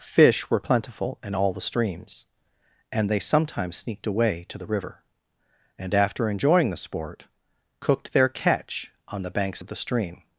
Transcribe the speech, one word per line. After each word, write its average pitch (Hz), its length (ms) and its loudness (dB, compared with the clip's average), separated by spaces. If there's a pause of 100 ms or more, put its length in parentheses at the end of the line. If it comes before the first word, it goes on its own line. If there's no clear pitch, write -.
Fish - 480 4
were 113 100 4
plentiful 120 640 -2
in 101 140 -6
all 98 180 2
the 98 80 -8
streams 92 640 -4 (680)
and 107 180 0
they 104 100 0
sometimes 151 580 0
sneaked - 300 -6
away 98 400 0
to - 100 -14
the 92 80 -10
river 104 380 -6 (760)
and 95 140 -4
after 101 360 2
enjoying 139 400 2
the 87 80 -4
sport, - 500 -8 (520)
cooked - 320 0
their 131 160 4
catch - 640 -2 (160)
on 98 140 -8
the 90 100 -6
banks 98 320 -4
of - 80 -10
the 101 80 -10
stream. 92 480 -4 (160)